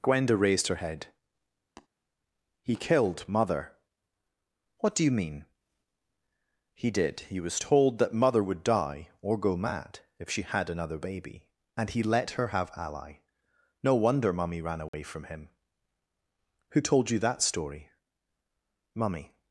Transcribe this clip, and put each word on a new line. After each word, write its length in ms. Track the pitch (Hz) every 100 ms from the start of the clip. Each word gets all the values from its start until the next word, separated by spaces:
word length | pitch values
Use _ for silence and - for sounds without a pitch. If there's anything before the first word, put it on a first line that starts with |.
Gwenda 320 | 127 131 131
raised 320 | 107 101 95 -
her 100 |
head. 320 | 87 85 78 - _ _ _ _ _ _ - _ _ _ _ _ _ _ _
"He 120 | -
killed 540 | 113 - 160 104 85 -
Mother." 480 | 107 104 78 - _ _ _ _ _ _ _ _ _ _ _
"What 180 | 214 -
do 80 |
you 80 | 156
mean?" 320 | 120 82 73 80 _ _ _ _ _ _ _ _ _ _ _ _
"He 160 | _ 120
did. 300 | 101 80 -
He 180 | - 92
was 220 | 85 -
told 400 | - 143 135 110
that 160 | 120
Mother 280 | 110 131 117
would 220 | 98 87
die 460 | - 110 71 71 80 _
or 160 | 98 110
go 200 | 98 87
mad 420 | 110 92 - - _ _
if 120 | 87
she 120 | -
had 280 | 90 104 87
another 280 | 85 80 78
baby. 520 | 92 95 - - _ _ _ -
And 140 | 110
he 120 | 117
let 300 | 110 113 -
her 160 | - 120
have 220 | 98 90 -
Ally. 440 | 82 76 71 73 _ _ _ _ _ _
No 120 | 135
wonder 380 | 127 110 139 110
Mummy 280 | 87 87 85
ran 220 | 82 80
away 200 | 78 76
from 220 | 76 78
him." 240 | 76 80 76 _ _ _ _ _ _ _ _ _ _ _ _
"Who 100 | 151
told 280 | - 139 113
you 80 | 113
that 220 | 113 131
story?" 480 | - 87 73 73 - _ _ _ _ _ _ _ _ _ _
"Mummy." 400 | 110 110 82 69 _ _